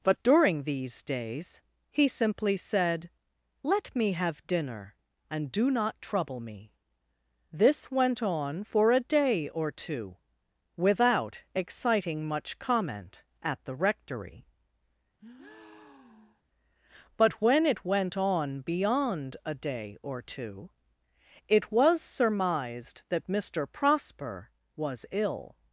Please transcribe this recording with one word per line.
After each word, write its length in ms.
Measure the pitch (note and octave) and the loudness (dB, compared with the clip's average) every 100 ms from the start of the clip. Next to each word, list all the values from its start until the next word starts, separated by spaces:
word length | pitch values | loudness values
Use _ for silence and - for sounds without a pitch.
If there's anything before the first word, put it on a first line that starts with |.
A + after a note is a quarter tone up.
But 200 | - F#3+ | 2 2
during 400 | A#3+ D#4 C4+ D#3 | 6 6 6 2
these 400 | C#3+ C#3 C3 - | -2 -4 -4 -8
days 580 | - C3 A2+ B2+ F3 - _ _ _ | -4 -4 -4 -8 -10 -16 _ _ _
he 180 | - C#4 | 2 2
simply 500 | - A3 - G#3 G3 | 4 0 2 0 -2
said, 540 | - G3+ F3 E3 E3+ _ _ _ _ _ | 0 0 2 -2 -6 _ _ _ _ _
"Let 340 | C#4 G4+ - | 0 0 0
me 180 | B3 G#3+ | -2 0
have 320 | E3+ F3+ D3+ - | 0 -2 -4 -2
dinner 480 | F3+ C#3 A2 G2+ _ _ _ _ | -2 -2 -8 -12 _ _ _ _
and 220 | D#3 C#3+ | -6 -2
do 180 | F#3+ B3+ | 0 2
not 320 | B3+ G#3+ - | 2 -2 -4
trouble 380 | - G3+ D#3 B2+ | -4 -2 -2 -6
me." 340 | A#2 G#2 G#2+ _ _ _ _ _ _ _ _ | -10 -14 -18 _ _ _ _ _ _ _ _
This 400 | D#3 A3+ D4+ - | 4 4 4 -2
went 320 | C4 B3+ B3 | 2 2 2
on 400 | G#3+ D#3+ C#3 D#3+ | 0 0 -2 -6
for 300 | G#3+ G#3+ A3 | -2 2 4
a 100 | B3+ | 4
day 480 | B3 D4+ C#4 G3 D3 | 2 2 2 0 -2
or 220 | E3 D#3 | -4 -4
two 460 | - - C#3 G2 F#2 _ _ _ _ _ - | -4 -6 -6 -6 -12 _ _ _ _ _ 0
without 680 | F#3 G3 A#3+ G3 A2 - _ | 2 4 4 2 -2 -10 _
exciting 760 | F#3+ F3 - B3 A3 F3+ D#3 D#3 | -6 -4 -2 0 0 0 -4 -4
much 300 | D3+ - - | -4 -6 -8
comment 680 | - A#3 F3 G#2 F2+ - _ _ | -2 0 -2 -6 -12 -18 _ _
at 220 | D#3+ C3+ | -8 -6
the 100 | - | -8
rectory. 720 | C3 F#3+ - - B2 F2+ D#2 - _ _ _ _ _ _ _ A3 B3+ F#4+ G#4+ D#4+ D#4+ D4+ C#4 B3 A3 G#3+ _ _ _ _ _ _ - _ - | -2 -2 -2 -8 -10 -10 -16 -20 _ _ _ _ _ _ _ -20 -20 -20 -20 -20 -20 -20 -20 -20 -20 -20 _ _ _ _ _ _ -20 _ 2
But 240 | A3 - | 2 4
when 240 | A3 D4 | 4 4
it 200 | D#4+ G#3+ | 4 0
went 320 | F3+ G3 F#3 F#3+ | 0 0 0 0
on 440 | G3 F3+ C#3+ C#3 | 0 0 -2 -4
beyond 760 | C3+ F3 G3 C4 C4+ E3+ C3+ - | -4 -2 0 0 0 -4 -6 -8
a 100 | D#3+ | -10
day 420 | C#3+ D3+ B2 G#2+ G#2 | -6 -6 -6 -8 -10
or 180 | C#3+ B2 | -8 -8
two 500 | - - A#2 G2 E3 _ _ _ _ _ _ - _ | -8 -8 -8 -10 -16 _ _ _ _ _ _ -20 _
it 240 | G#3+ - | 2 4
was 300 | A3 D4 E4+ | 4 4 4
surmised 1000 | - - A#3 G3+ F#3 D#3 B2 A#2+ - - _ | -2 0 0 2 0 0 -4 -8 -10 -16 _
that 220 | E3 - | -4 -2
Mister 360 | G3+ - E3 | -4 -2 -4
Prosper 840 | C#3+ - C#4+ D4 - - C3+ F#2+ A#2 _ _ | -6 0 2 2 -2 -8 -10 -10 -14 _ _
was 300 | - D3+ B2+ - | -6 -6 -6 -6
ill. 440 | G3+ G3+ A#2+ A1+ - _ | -4 -2 -4 -10 -20 _